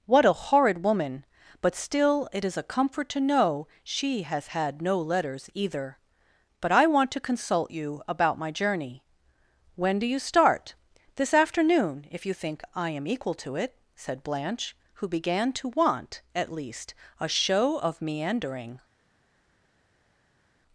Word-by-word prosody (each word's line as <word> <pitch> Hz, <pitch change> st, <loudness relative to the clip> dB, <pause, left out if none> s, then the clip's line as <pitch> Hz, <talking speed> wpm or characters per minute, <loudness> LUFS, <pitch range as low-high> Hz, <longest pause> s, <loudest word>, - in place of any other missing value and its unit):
"What 270 Hz, +6 st, +8 dB
a -, -, +4 dB
horrid 250 Hz, -11 st, +5 dB
woman! 150 Hz, -10 st, 0 dB, 0.4 s
but 180 Hz, -1 st, +2 dB
still 290 Hz, +5 st, +2 dB
it 195 Hz, +1 st, -3 dB
is 190 Hz, -2 st, -2 dB
a 155 Hz, -, -4 dB
comfort 270 Hz, -, -1 dB
to 285 Hz, -, -3 dB
know 250 Hz, -, +3 dB, 0.2 s
she 265 Hz, -7 st, -2 dB
has 150 Hz, -4 st, -5 dB
had 155 Hz, -2 st, -3 dB
no 185 Hz, +1 st, +1 dB
letters 155 Hz, -5 st, -3 dB
either. 145 Hz, -9 st, -5 dB, 0.6 s
But -, -, -1 dB
I -, -, +8 dB
want 275 Hz, -4 st, +4 dB
to 280 Hz, -, -3 dB
consult 215 Hz, -, -1 dB
you 150 Hz, -2 st, -7 dB
about 165 Hz, -3 st, +1 dB
my 160 Hz, 0 st, -4 dB
journey." 155 Hz, -7 st, -2 dB, 0.7 s
"When 190 Hz, +2 st, +1 dB
do 235 Hz, -, 0 dB
you 265 Hz, +3 st, 0 dB
start?" 330 Hz, +5 st, +4 dB, 0.4 s
"This 275 Hz, +2 st, -1 dB
afternoon, 310 Hz, -, +4 dB
if 175 Hz, +1 st, -10 dB
you 190 Hz, -, -1 dB
think 160 Hz, -4 st, -7 dB
I 170 Hz, -2 st, -3 dB
am 145 Hz, -1 st, -7 dB
equal 240 Hz, -6 st, -2 dB
to 145 Hz, -3 st, -9 dB
it," 250 Hz, +6 st, -4 dB, 0.2 s
said 130 Hz, +2 st, -8 dB
Blanche, 150 Hz, -, -4 dB, 0.2 s
who 205 Hz, -, -6 dB
began 180 Hz, +8 st, 0 dB
to 260 Hz, -, -5 dB
want, 310 Hz, +5 st, 0 dB
at 175 Hz, -2 st, -2 dB
least, 140 Hz, -8 st, -9 dB, 0.3 s
a 160 Hz, -, -2 dB
show 210 Hz, -, +3 dB
of 165 Hz, -, -3 dB
meandering. 150 Hz, -, -4 dB
180 Hz, 155 wpm, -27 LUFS, 155-255 Hz, 0.7 s, What